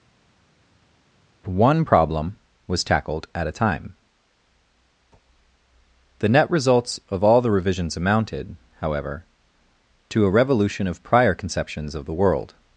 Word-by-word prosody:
One 125 - +3
problem 80 - +1 0.3
was - - -1
tackled 80 +1 -2
at - - -4
a - - -4
time. - - -3 2.2
The 105 - 0
net 150 +7 +5
results 125 -7 +1
of 95 0 -5
all 115 +4 +7
the 120 -2 -1
revisions 95 -5 -1
amounted, 105 +5 -2 0.3
however, 75 0 -6 0.9
to 110 -2 +2
a 95 - +3
revolution 105 -4 +2
of 85 - -7
prior - - +4
conceptions 75 -1 -7
of 70 -3 -9
the 80 - -8
world. 95 +3 0
100 Hz, 120 wpm, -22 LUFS, 80-115 Hz, 2.2 s, all